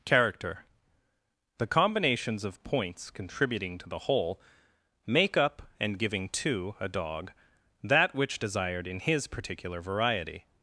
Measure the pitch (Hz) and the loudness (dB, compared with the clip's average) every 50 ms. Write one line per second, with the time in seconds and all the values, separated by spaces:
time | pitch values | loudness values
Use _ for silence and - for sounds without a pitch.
0 | _ - 143 127 120 107 - - - 87 - - - _ _ _ _ _ _ _ | _ 6 6 6 6 6 2 -2 -6 -6 -6 -8 -14 _ _ _ _ _ _ _
1 | _ _ _ _ _ _ _ _ _ _ _ - 117 - - 160 175 214 214 214 | _ _ _ _ _ _ _ _ _ _ _ -4 -4 2 4 4 4 4 4 2
2 | 180 139 123 - - 123 110 104 104 101 92 - _ - - 135 101 87 90 - | 2 2 2 2 0 -2 -2 -2 -4 -6 -8 -8 _ -2 -2 0 0 -2 -6 -12
3 | - - - - 98 87 - - 143 127 120 101 95 90 90 87 - 87 90 82 | -16 -12 -10 -10 -10 -10 0 0 0 2 2 -4 -4 -6 -8 -10 -8 -8 -8 -4
4 | - - 139 120 87 82 95 - - - - _ _ _ _ _ _ _ _ _ | 0 2 2 2 2 0 -4 -6 -12 -20 -20 _ _ _ _ _ _ _ _ _
5 | _ - 113 160 190 196 - 170 143 147 - - - - - _ 107 107 101 95 | _ 2 2 2 2 4 4 2 2 2 0 -6 -20 -20 -6 _ -2 -2 -2 -2
6 | 113 104 107 98 95 92 - - - 165 127 95 90 98 - - 95 95 92 98 | -2 -2 -2 -4 -4 -4 -6 -2 -2 0 0 0 -2 -4 -6 -6 -8 -4 -2 -2
7 | 82 78 78 80 87 - - _ _ _ _ _ _ _ _ _ - 104 135 156 | -2 -2 -4 -4 -6 -8 -14 _ _ _ _ _ _ _ _ _ 0 4 4 4
8 | 175 185 - 135 139 131 - - 123 107 98 101 92 90 90 90 90 90 92 92 | 4 4 2 0 0 0 0 -4 -4 -2 0 0 0 0 -2 -2 -4 -4 -6 -2
9 | - 156 160 147 - - - - 98 - 92 - - 90 87 87 85 95 95 104 | 0 0 0 0 0 -4 -8 -10 -8 -8 -10 -8 -6 -8 -6 -6 -4 -4 0 2
10 | 113 120 117 95 82 78 80 - _ _ _ _ | 2 2 2 0 -4 -6 -10 -12 _ _ _ _